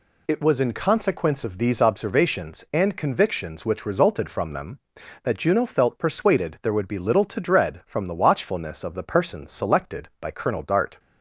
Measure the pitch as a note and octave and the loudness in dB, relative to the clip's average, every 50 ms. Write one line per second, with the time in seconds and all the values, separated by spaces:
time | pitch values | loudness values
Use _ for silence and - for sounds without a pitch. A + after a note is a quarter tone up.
0 | _ _ _ _ _ - E3 - D3 D#3 D3 B2 C3+ A#2+ G#2+ - - F#3+ A3 A3 | _ _ _ _ _ -4 -4 2 2 2 2 2 0 -2 -2 -2 2 2 2 2
1 | - G3+ F3+ - - D#3+ C#3+ - - G#2+ F#2 F#2 A#2+ A#2+ B2 - B2 A2+ G#2 - | 0 -4 -4 0 -2 -2 -2 -2 -6 -8 -4 0 0 0 4 4 4 4 4 0
2 | - G#2 F#2+ C3+ F3 D#3+ - G2+ E2 D#2 E2 - - _ - D#3+ F#3 G3+ - - | -6 0 2 2 2 2 0 -4 -6 -10 -12 -16 -12 _ -2 0 0 0 -2 -2
3 | - C#3+ B2 A2+ G3+ G#3+ - - - E2 D#2+ E2 - A2 G#2+ - - A2 G2 G2+ | -4 -4 2 2 2 2 0 -6 -6 -8 -10 -6 -2 -2 -2 -2 -2 -4 2 4
4 | D3 G#3 G#3 - C3 - - G#2 F2 D#2+ D2 C#2 C#2+ F2 C3 - _ _ _ - | 4 4 4 0 -6 -4 -4 -4 -4 -4 -4 -8 -8 -8 -12 -16 _ _ _ -20
5 | - - - - _ B2+ A2+ - - D#3+ F#3 A#3 B3 - - - B2+ A#2+ - _ | -20 -20 -20 -6 _ -4 -4 0 2 2 2 2 0 0 2 2 2 2 2 _
6 | - D#3+ - - - G#3 E3+ A#2+ F2+ D#2+ - - - A2+ G#2 G#2+ G2 - G#2 F#2+ | -4 -2 -2 2 4 4 4 4 2 -4 -8 -4 -2 0 0 0 -2 -2 -6 -4
7 | F2 G2+ B2+ F#3+ G#3 - - A3+ F3+ - F#3 F3 G2+ D#2+ C#2+ - _ _ - A2 | -2 2 2 2 2 0 -4 -8 -2 2 2 2 2 2 -4 -10 _ _ -6 -6
8 | G2 F2 E2+ E2+ G2 C#3 F#3+ - - - F#2+ F2 E2 D#2 D#2 - - F2 E2 F2+ | -4 -4 -2 4 4 4 4 4 -2 -6 -6 -6 -6 -8 -8 -8 -10 -8 -8 -8
9 | F2 - - E3+ F3 - - D#2 C#2+ - - - - G2 C3 F#3 - _ - C#2+ | -10 0 0 0 0 0 -8 -10 -10 -10 -6 -6 0 0 0 0 0 _ -12 -12
10 | - - _ _ - D#2+ - - - C3+ G#2+ E2 D2+ - G2 G2 - - - - | -12 -14 _ _ -10 -10 -10 -4 -4 -4 -4 -4 -2 0 0 0 0 -2 -8 -20
11 | _ _ _ _ | _ _ _ _